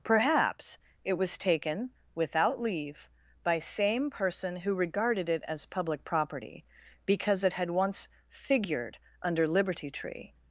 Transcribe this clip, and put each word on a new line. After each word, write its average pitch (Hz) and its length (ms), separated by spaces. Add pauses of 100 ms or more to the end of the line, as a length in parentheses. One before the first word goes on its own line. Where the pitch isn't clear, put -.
Perhaps 226 760 (240)
it 190 100
was 180 240
taken, 175 540 (240)
without 165 440
leave, 165 480 (360)
by 170 160
same 220 500
person 185 460
who 180 180
regarded 190 560
it 165 140
as - 240
public 165 360
property, - 640 (400)
because 196 380
it 185 100
had 180 160
once 190 400 (180)
figured 160 720 (240)
under 165 240
Liberty 170 460
Tree. - 420 (160)